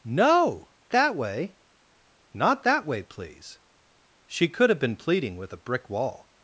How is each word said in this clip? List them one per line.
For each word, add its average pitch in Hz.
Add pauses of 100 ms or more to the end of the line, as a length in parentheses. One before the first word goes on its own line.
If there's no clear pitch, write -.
"No," 196 (200)
that 254
way. 123 (760)
Not 214
that 262
way 117
please." 76 (680)
She -
could 240
have 170
been 120
pleading 139
with 95
a 92
brick -
wall. 110 (140)